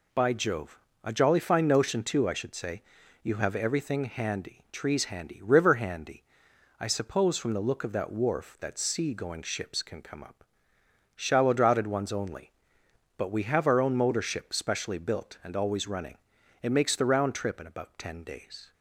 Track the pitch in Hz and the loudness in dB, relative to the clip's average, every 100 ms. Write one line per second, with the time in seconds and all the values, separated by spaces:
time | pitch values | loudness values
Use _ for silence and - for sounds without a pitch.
0 | _ - 123 117 117 82 - - _ _ | _ 0 0 0 -2 -4 -6 -18 _ _
1 | 113 113 139 170 - 165 160 139 135 117 | -8 2 4 4 4 2 6 4 4 -2
2 | 110 151 104 82 - - 90 85 _ - | -2 0 0 -2 -8 -10 -10 -10 _ -20
3 | - _ 113 104 101 101 113 143 - 143 | -20 _ -6 0 0 0 0 -2 -2 -4
4 | 135 - 110 101 90 - _ - 143 143 | -4 -4 -4 -4 -6 -18 _ -6 -2 0
5 | - 90 78 - 98 143 180 127 101 85 | -2 -6 -12 -12 6 8 8 4 0 -6
6 | 76 - _ _ _ _ _ _ 113 - | -10 -16 _ _ _ _ _ _ -4 -4
7 | - 196 190 160 117 104 110 135 - 104 | -2 2 2 2 -2 0 -2 -2 -2 -4
8 | - 104 120 76 - - - - - - | -4 0 0 0 -8 -12 -10 -6 -4 -2
9 | 160 117 87 82 80 - - - - 82 | -2 -4 -8 -8 -8 -8 -6 -8 -8 -14
10 | - 73 69 - _ _ _ _ _ _ | -14 -16 -16 -20 _ _ _ _ _ _
11 | _ - - 131 131 123 117 120 104 104 | _ -8 2 6 6 6 6 4 0 -2
12 | 98 101 98 69 - _ _ _ _ _ | -2 -4 -4 -8 -14 _ _ _ _ _
13 | _ - 95 107 101 156 151 127 135 127 | _ -6 -2 0 0 2 4 4 2 2
14 | 123 117 - 82 - - - 101 - 90 | 2 0 -4 -8 -6 -6 -4 -4 -4 -6
15 | 85 107 - - 90 98 101 101 90 95 | -2 -4 -6 -18 -8 -4 -2 -2 -4 -6
16 | 76 64 _ _ _ _ 120 135 147 - | -8 -14 _ _ _ _ 0 0 0 0
17 | 127 131 139 - 117 - 82 82 85 - | 2 4 2 -2 -6 -6 -12 -12 -14 -12
18 | 87 82 80 65 - - - _ | -12 -12 -12 -14 -16 -20 -20 _